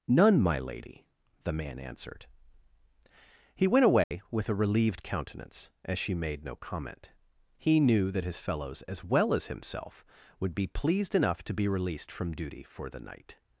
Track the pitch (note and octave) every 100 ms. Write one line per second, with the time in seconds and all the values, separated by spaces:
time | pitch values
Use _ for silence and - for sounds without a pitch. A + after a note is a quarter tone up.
0 | - C3+ G#3+ F#3 F2+ C#2+ B1+ A#1 - -
1 | _ _ _ _ F2 D#2+ D2 B1+ C2+ -
2 | - - - - - - _ _ _ _
3 | _ _ - _ _ - F#3+ A#3+ A#3+ A#2
4 | E2+ E2+ - A2 G#2 G2+ G#2 A2 A2 G2
5 | - F#2 C#2 A2+ - - - _ - F#2
6 | - F2 D#2+ D2 D2 A#1+ - E2 C2 -
7 | - _ _ _ _ _ D#3+ D#3 C3+ A2
8 | F#2+ F#2+ F2 E2 - D#2 C#2 C2+ - G2
9 | F2 C3+ A3 A#2 - G#1+ - - - -
10 | _ - - _ G2 E2+ F#2+ - D3 F3
11 | G#2 - G#2+ E2+ - G2 G2+ F#2+ F2+ D#2
12 | - - F2 D2+ D2+ B1+ - - C#2 B1+
13 | G#1 G1+ - - _ _